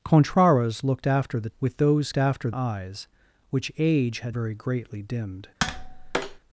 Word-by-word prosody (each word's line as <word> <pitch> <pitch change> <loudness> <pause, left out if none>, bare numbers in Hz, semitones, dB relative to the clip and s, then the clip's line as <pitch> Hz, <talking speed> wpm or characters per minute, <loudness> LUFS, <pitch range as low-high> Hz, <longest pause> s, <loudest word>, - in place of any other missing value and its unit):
Contraras 145 - +5
looked 135 -1 -1
after 135 -3 +1
the 110 0 -8
with 125 -2 -2
those 150 -2 +3
after 135 -2 +1
eyes 105 -6 -6 0.4
which 135 - -2
age 135 -8 +2
had 120 0 -7
very 115 -2 -4
greatly 115 -2 -6
dimmed. 100 -3 -8
125 Hz, 125 wpm, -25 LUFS, 110-135 Hz, 0.4 s, Contraras